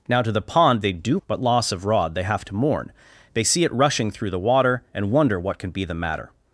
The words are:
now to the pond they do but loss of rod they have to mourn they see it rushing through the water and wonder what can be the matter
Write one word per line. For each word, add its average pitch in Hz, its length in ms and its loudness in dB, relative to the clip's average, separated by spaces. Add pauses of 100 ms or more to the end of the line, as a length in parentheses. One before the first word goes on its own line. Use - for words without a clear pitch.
now 123 140 2
to 113 100 0
the 104 100 0
pond 135 400 4
they 101 120 0
do 113 340 -2
but 110 160 -4
loss 120 280 2
of 92 140 -6
rod 92 300 0
they 90 80 -2
have 101 240 -4
to 95 80 -10
mourn 107 360 -2 (440)
they 113 80 0
see 170 200 0
it 160 100 0
rushing 123 380 2
through 101 200 -6
the 90 80 -4
water 127 440 2 (120)
and 101 160 -2
wonder 123 280 2
what 90 200 -4
can 98 100 -8
be 92 160 -4
the 85 100 -6
matter 82 360 -6 (240)